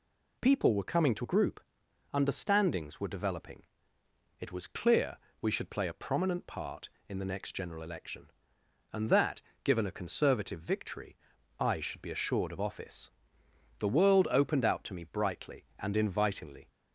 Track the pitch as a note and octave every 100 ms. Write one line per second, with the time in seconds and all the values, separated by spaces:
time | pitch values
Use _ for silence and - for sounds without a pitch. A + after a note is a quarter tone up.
0 | _ _ _ _ B3+ C#4 C#3 G2+ - E3+
1 | D3+ G#2+ B2 G3 D3+ - _ _ _ _
2 | _ C#3+ C#3 - - G3+ G3 F#2+ D2+ -
3 | G2 F#2 G2 F2+ - - _ _ _ _
4 | _ _ _ _ A2+ F2+ - - A#3+ G#3+
5 | C#2+ - _ _ A2 - - - F#2 -
6 | - C#3 F#3+ F3 - - D2 D#2 - _
7 | _ G2 F#2+ G2 - - F2 D#2+ D#2+ E2
8 | - - C#2 _ _ _ _ _ _ G#2+
9 | A2 G3 C3 - _ _ - A2+ G2+ -
10 | E2+ - D3 A#2+ - E2+ E2+ G3 - -
11 | C2 - _ _ _ _ B2+ F2 D2+ -
12 | E2+ E2 - A#2 E2+ E2+ G2+ - - -
13 | - _ _ _ _ _ _ _ G#2 B2+
14 | G3 G3 F3+ C3 C#3+ C#3+ A2+ F2+ - F2+
15 | E2+ G#2 G#2 F#2 - - _ - G2+ G#2
16 | G#2+ F#2 G#2 - D#2+ C#2 - _ _